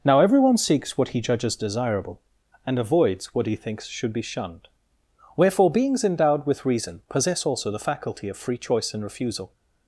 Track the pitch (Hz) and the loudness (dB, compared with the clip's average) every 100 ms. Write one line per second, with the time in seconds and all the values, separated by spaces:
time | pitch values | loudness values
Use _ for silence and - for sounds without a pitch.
0 | 139 135 196 277 262 240 - 143 - - | 6 6 6 6 6 4 2 0 0 -2
1 | 127 123 110 120 117 - 107 107 123 101 | -2 -2 -2 -2 -2 -4 -4 -2 -2 -2
2 | - - _ _ _ _ - 127 110 165 | -4 -16 _ _ _ _ -4 -4 2 4
3 | 127 92 - 123 113 107 117 107 - - | 4 0 -4 -4 -2 -4 -6 -10 -10 -6
4 | 120 113 - - 95 85 _ _ _ _ | -4 -4 -6 -8 -10 -12 _ _ _ _
5 | _ _ _ - 185 185 180 226 269 262 | _ _ _ 2 4 6 4 4 0 0
6 | 208 165 156 147 143 131 131 123 - 85 | 0 2 2 2 0 -2 0 -2 -4 -12
7 | _ - 180 175 156 127 107 104 - 143 | _ -2 0 -2 -2 -4 -4 -4 -4 -6
8 | - - 101 95 - 123 - 117 - 107 | -8 -8 -10 -6 -6 -6 0 -2 0 -8
9 | 104 - 127 98 92 _ _ _ | -8 -6 -6 -6 -12 _ _ _